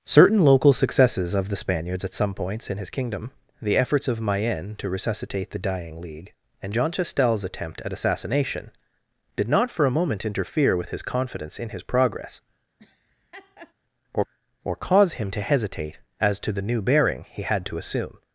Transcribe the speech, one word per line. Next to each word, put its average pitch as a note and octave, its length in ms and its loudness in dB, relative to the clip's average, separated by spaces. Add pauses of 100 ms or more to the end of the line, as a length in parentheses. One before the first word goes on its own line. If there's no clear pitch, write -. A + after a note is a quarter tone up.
Certain G3 380 6
local C#3 300 8
successes G#2 640 2
of G2 140 0
the G#2 60 -2
Spaniards F2+ 480 -2
at F#2+ 100 -4
some G2+ 200 0
points F#2+ 360 -6
in G2 80 -4
his G2+ 120 -6
kingdom, A#2 420 -6 (300)
the G#2 160 2
efforts C3 300 2
of A#2 120 -2
Mayenne G#2 580 -2
to G2+ 120 -6
resuscitate F#2+ 640 -4
the G2 80 -6
dying F2 420 -6
League, E2 320 -12 (280)
and G2+ 120 -6
John B2+ 200 0
Chastel's A#2+ 520 2
attempt E2+ 400 -8
at G2+ 100 -4
assassination G#2 800 -2 (640)
did A#2 140 0
not G3+ 200 2
for - 160 0
a C3 60 2
moment C#3 340 0
interfere G#2 500 2
with F2 140 -2
his F2 120 -6
confidence - 580 -4
in A2+ 100 -6
his F#2+ 140 -8
progress, - 580 0 (1700)
or G#2 120 0 (380)
or F2+ 120 -4
cause F#3+ 380 4
him G2 180 -6
to G#2 100 -4
hesitate G2+ 560 -2 (220)
as G#2 200 2
to - 120 -2
the G2+ 100 -2
new A2 200 -2
bearing G2 480 2
he - 120 -10
had G2 240 -2
to E2+ 120 -6
assume. G2 400 -4 (160)